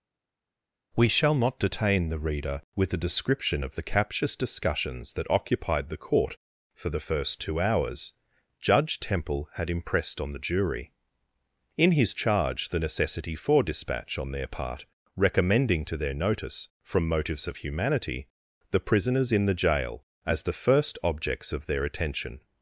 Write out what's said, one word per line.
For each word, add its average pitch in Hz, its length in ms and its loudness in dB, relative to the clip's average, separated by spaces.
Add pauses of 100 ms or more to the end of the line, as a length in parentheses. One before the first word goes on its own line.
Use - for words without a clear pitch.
(960)
We 117 140 6
shall 151 260 4
not 131 240 0
detain 98 500 2
the 78 100 -2
reader 71 420 -2 (140)
with 95 180 2
a 90 60 -2
description 78 680 0
of 67 140 -6
the - 60 -4
captious - 540 0
discussions 71 760 -4
that - 160 -4
occupied 80 580 0
the 78 100 -8
court - 380 0 (380)
for - 160 -6
the 78 100 -2
first - 400 -4
two 80 200 -2
hours, 104 540 0 (460)
Judge 131 380 2
Temple 78 560 -2
had 85 160 -4
impressed - 500 0
on 73 120 -4
the 69 80 -8
jury, 85 520 -2 (840)
in 175 140 6
his 147 200 4
charge, 85 560 0
the 85 120 0
necessity 80 540 -2
for 143 280 2
dispatch 71 560 -4
on 67 140 -4
their 67 160 -6
part, 62 360 -8 (320)
recommending 95 680 4
to 82 100 -4
their 73 160 -2
notice, - 560 -2 (140)
from 82 260 0
motives 80 400 -2
of 71 100 -8
humanity, 76 720 -4 (440)
the 92 80 4
prisoners 123 520 2
in 101 140 4
the 98 80 4
jail 69 500 0 (220)
as 82 160 0
the 85 120 -2
first 143 500 2
objects 76 500 -2
of 73 140 -6
their 69 160 0
attention. 73 560 -4 (220)